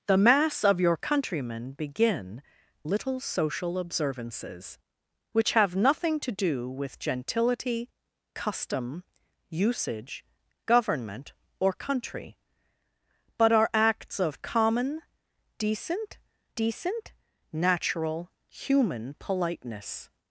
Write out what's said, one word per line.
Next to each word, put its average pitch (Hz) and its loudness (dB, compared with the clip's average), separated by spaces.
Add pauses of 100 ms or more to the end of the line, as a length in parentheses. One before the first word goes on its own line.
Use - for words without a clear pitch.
'The 190 4
mass 277 4
of 196 4
your 170 4
countrymen 131 -2
begin 139 -2 (460)
little 254 -2
social 175 -2
observances, 127 -6 (540)
which 226 2
have 196 4
nothing 294 2
to - -4
do 147 0
with 135 -6
gentility, 233 -2 (460)
custom, 135 -4 (440)
usage, 156 -2 (420)
government, 143 0 (260)
or 190 2
country, - -6 (1000)
but 226 6
are 220 6
acts 220 0
of 185 0
common, 240 2 (580)
decent 320 -2 (380)
decent, 339 -2 (400)
natural, 165 -2 (180)
human 143 0
politeness. 170 -4 (220)